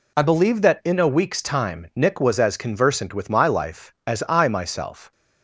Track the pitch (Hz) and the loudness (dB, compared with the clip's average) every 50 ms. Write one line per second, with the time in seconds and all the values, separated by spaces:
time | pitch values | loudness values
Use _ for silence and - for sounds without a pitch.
0 | _ _ _ 151 147 151 165 160 180 220 240 214 196 185 151 - _ 170 175 180 | _ _ _ 0 2 2 4 4 2 2 2 4 4 2 2 2 _ -2 0 2
1 | 175 147 127 160 196 185 - - - - 147 139 117 98 82 82 82 - _ 120 | 2 2 2 0 -2 -2 -6 -10 -8 -4 -4 -2 -2 -4 -6 -10 -14 -10 _ 0
2 | 139 151 143 - 143 123 107 127 117 104 98 - - 120 104 98 123 143 135 - | 0 0 2 2 0 2 4 4 2 0 0 -4 -8 -8 0 2 2 2 2 -2
3 | 104 95 - 101 92 - 110 110 143 165 113 85 76 80 82 - - - _ _ | -8 -6 -8 -8 -6 0 2 2 2 2 2 -2 -4 -6 -12 -16 -20 -20 _ _
4 | _ - 117 107 - - 160 170 165 127 104 92 90 - - - 73 - - - | _ -6 -6 -6 -4 -2 0 0 2 0 0 -4 -6 -6 -8 -8 -10 -10 -12 -18
5 | - - _ _ _ _ _ _ | -20 -20 _ _ _ _ _ _